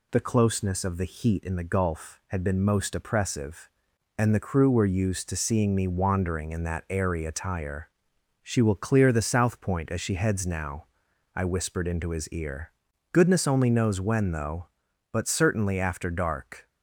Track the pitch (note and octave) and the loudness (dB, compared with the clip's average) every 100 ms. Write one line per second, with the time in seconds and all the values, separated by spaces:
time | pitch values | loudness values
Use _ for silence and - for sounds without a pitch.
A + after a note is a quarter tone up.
0 | _ A#2+ - B2 A#2 - G2+ F#2 F#2+ F2 | _ -2 2 2 4 2 -2 -2 -4 -4
1 | F#2 - A#2+ F#2+ - F2+ E2+ G2 F2+ D#2 | -6 0 0 0 -2 -4 0 0 0 -2
2 | - - _ G2 F#2 F#2+ G2+ G#2 - F2+ | -12 -20 _ -4 0 2 2 2 0 -8
3 | - A2 F#2+ - C#2 - - _ _ _ | -2 -2 -2 -6 -10 -12 -20 _ _ _
4 | _ - A2 G#2+ - C#3 C3+ A#2+ G2+ F#2+ | _ 0 2 2 2 4 4 6 4 2
5 | F#2+ F2+ - F2+ - A2 G#2 G2 F#2 F2+ | 0 -2 -6 -6 0 2 2 2 0 0
6 | F#2+ G2 F2 D#2+ D#2 E2 E2 D#2+ _ F#2+ | 2 2 0 -4 -4 -6 -4 -6 _ -2
7 | F#2+ E2+ D#2+ - F#2+ F2+ D2 D2 - _ | 0 -2 -4 -6 -6 -6 -6 -10 -14 _
8 | _ _ _ _ - - A2 G2 - C3+ | _ _ _ _ -4 2 2 2 2 6
9 | C3 A#2 - B2+ A#2+ - - F2 D2+ F2 | 6 4 2 2 0 -2 -4 -4 -4 -8
10 | - F#2 A2 F#2+ F2+ D#2+ D2+ D2 _ _ | -4 -2 0 0 -2 -4 -6 -10 _ _
11 | _ _ _ - F#2 F2+ - F#2+ F2 F2 | _ _ _ -4 -2 -2 -4 -4 -2 -2
12 | E2+ E2 - E2+ D2+ C#2 D#2+ _ _ _ | -4 -6 -6 -8 -6 -8 -12 _ _ _
13 | _ D#3+ F3+ F#3 - C3+ B2+ A#2 A2+ F#2+ | _ 4 4 4 2 2 4 4 2 0
14 | F#2+ A2+ G2 D#2+ D2 E2 E2+ _ _ _ | -2 0 0 -2 -6 -8 -12 _ _ _
15 | _ A2+ - - D#3+ G#2+ G2+ F#2+ F#2 - | _ -6 -4 2 2 2 -2 0 -2 -2
16 | F2 E2+ E2+ C#2 - - _ _ | -6 -4 -4 -4 -10 -20 _ _